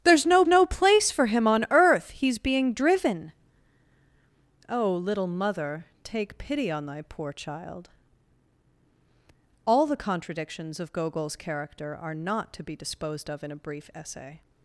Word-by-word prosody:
There's 335 -4 +8
no 360 +2 +7
no 360 +2 +7
place 405 +4 +5
for 280 - +2
him 230 0 +1
on 220 0 +4
earth! 330 +1 +6
He's 260 -4 -1
being 265 +1 0
driven!... 255 - +1 1.4
Oh, 225 -6 0
little 190 +2 -3
mother, 175 -5 -5 0.2
take 215 -2 -7
pity 285 - -4
on 150 -1 -5
thy 145 +1 -11
poor 150 -1 -11
child." 160 +4 -12 1.8
All 250 +7 +4
the 290 -2 -2
contradictions 165 -4 -7
of 170 -4 -10
Gogol's 160 -2 -5
character 150 -1 -9
are 160 -1 -10
not 200 +8 -5
to 185 - -13
be 160 - -11
disposed 150 0 -8
of 150 -1 -9
in 145 - -9
a - - -11
brief 150 0 -13
essay. 155 0 -14
180 Hz, 145 wpm, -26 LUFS, -, 1.8 s, There's